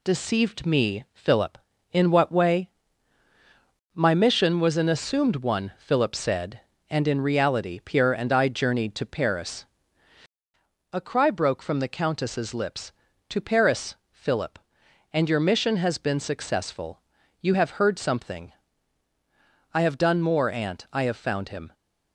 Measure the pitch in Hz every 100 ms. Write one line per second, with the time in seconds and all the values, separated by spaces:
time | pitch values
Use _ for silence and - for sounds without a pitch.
0 | - 180 - 226 233 - 165 151 110 101
1 | - _ - 117 95 - _ _ _ 180
2 | 180 170 160 175 175 175 180 _ _ _
3 | _ _ _ _ _ _ _ _ _ -
4 | 165 165 226 - 170 175 165 160 165 160
5 | - 277 277 147 123 101 98 - - 131
6 | 110 - - 92 90 - _ _ _ 151
7 | 147 139 139 143 139 123 95 87 - 143
8 | 127 113 120 131 135 120 127 123 110 -
9 | - - 123 90 85 - - _ _ _
10 | _ _ - _ _ _ _ _ _ 185
11 | - 247 294 196 147 131 - 143 131 -
12 | 160 156 123 - 113 120 98 - - _
13 | _ _ _ 202 - 226 202 120 - -
14 | _ _ - 117 87 - _ _ _ _
15 | _ 156 160 156 160 220 226 214 175 156
16 | 147 143 - 147 - 101 - - 82 -
17 | _ _ _ _ 175 190 170 - 202 196
18 | - 120 - 87 82 _ _ _ _ _
19 | _ _ _ _ _ _ _ 160 165 139
20 | 170 170 165 160 123 117 101 87 - 139
21 | 127 113 127 98 98 95 82 _ _ _
22 | _